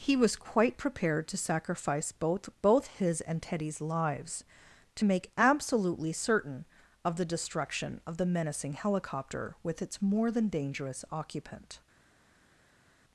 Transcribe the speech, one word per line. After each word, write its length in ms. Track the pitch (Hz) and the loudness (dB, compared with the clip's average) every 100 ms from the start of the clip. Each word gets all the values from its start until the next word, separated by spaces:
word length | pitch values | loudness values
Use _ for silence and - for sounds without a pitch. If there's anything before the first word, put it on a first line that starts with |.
He 140 | - | 2
was 200 | 269 220 | 4 4
quite 420 | - - 226 247 - | 2 0 4 4 2
prepared 500 | 285 - 165 151 160 | -6 -2 0 0 -2
to 100 | 190 | -6
sacrifice 720 | - 160 - 175 - 147 - | -2 -2 -2 -4 -2 -2 -4
both 380 | - 160 185 - _ | -2 -2 0 -4 _
both 240 | 202 254 - - | 6 6 4 -2
his 240 | 180 160 | -2 0
and 180 | - 165 | -4 -6
Teddy's 400 | - 165 156 156 | -4 -6 -6 -6
lives 640 | 151 165 160 131 - - - - - - _ | -4 0 0 -2 -8 -12 -12 -20 -20 -20 _
to 100 | - | 2
make 300 | 208 185 - - | 4 4 0 4
absolutely 760 | 240 285 - 226 180 165 160 | 6 6 2 2 2 0 -2
certain 520 | 160 - 214 143 131 160 - - _ | -2 2 2 2 -10 -12 -20 -20 _
of 140 | 175 170 | -2 0
the 80 | |
destruction 720 | 170 165 - 165 139 - - - - | -2 -2 -2 -4 -2 -4 -6 -8 -10
of 100 | 170 | -2
the 80 | |
menacing 500 | 180 175 156 - 143 | 2 2 0 -4 -6
helicopter 840 | 147 208 196 - 135 - 123 110 - | -2 0 0 -2 -8 -6 -6 -6 -6
with 220 | 170 160 | -6 -4
its 180 | 120 - | -6 -2
more 300 | 196 208 233 | 0 2 2
than 160 | 233 214 | 2 0
dangerous 560 | 165 139 135 135 127 - | 0 -2 -4 -8 -8 -8
occupant. 680 | 156 - - - 101 - - _ _ _ _ _ _ _ _ _ _ _ _ _ | -8 -6 -10 -10 -16 -16 -20 _ _ _ _ _ _ _ _ _ _ _ _ _